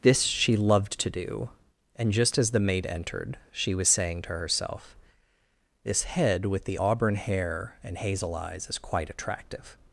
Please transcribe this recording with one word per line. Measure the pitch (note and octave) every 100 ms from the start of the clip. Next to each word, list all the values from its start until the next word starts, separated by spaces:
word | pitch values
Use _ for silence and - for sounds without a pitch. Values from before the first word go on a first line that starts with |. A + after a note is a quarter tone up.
This | B2 C3
she | - - -
loved | G#2+ G#2 G#2 G2+ -
to | G2+
do, | F2+ - G#2+ A#2+ - _ _ _
and | - A2+
just | G#2 A#2+ -
as | A2
the | A2+
maid | G2+ F#2 F2+
entered | E2+ F2 - - - _
she | - -
was | F#2 F2+
saying | - F2 E2+
to | -
herself: | E2+ E2 - - - - - - _ _ _ _ _ _ _
"This | - G2+
head | - F#3 C3+ F#2
with | G2 G2
the | -
auburn | F#2+ G2 A#2 A2
hair | G#2 G#2 F#2+ F2 E2 A2+ -
and | A2+ F2+
hazel | G#2 F#2+ F2+
eyes | E2 E2 E2+ -
is | -
quite | - F2 D#2
attractive. | - - - - - - - -